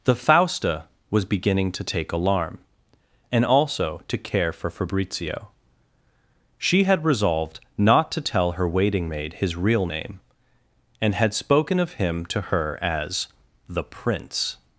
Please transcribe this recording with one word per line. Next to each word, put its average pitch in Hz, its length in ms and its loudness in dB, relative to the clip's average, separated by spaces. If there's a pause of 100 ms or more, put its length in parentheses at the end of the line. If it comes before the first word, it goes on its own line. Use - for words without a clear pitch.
The 127 120 4
Fausta 151 680 2 (260)
was 104 140 2
beginning 95 480 0
to - 100 -8
take 85 280 -4
alarm, 87 460 0 (760)
and 120 140 2
also 120 640 0
to - 100 -4
care 87 340 -2
for 87 200 -6
Fabrizio. 95 800 -4 (1080)
She 190 280 2
had 180 200 0
resolved 95 540 0 (180)
not 117 360 4
to 160 80 -4
tell 90 320 0
her 90 140 0
waiting 90 440 0
maid 76 260 -6
his 85 220 -2
real 98 300 2
name, 82 360 -8 (800)
and 107 140 2
had 107 180 2
spoken 156 460 2
of 180 160 -2
him 85 320 0
to - 140 -2
her 80 420 -2
as" 78 460 -4 (400)
the 85 160 -4
prince." - 720 -6 (220)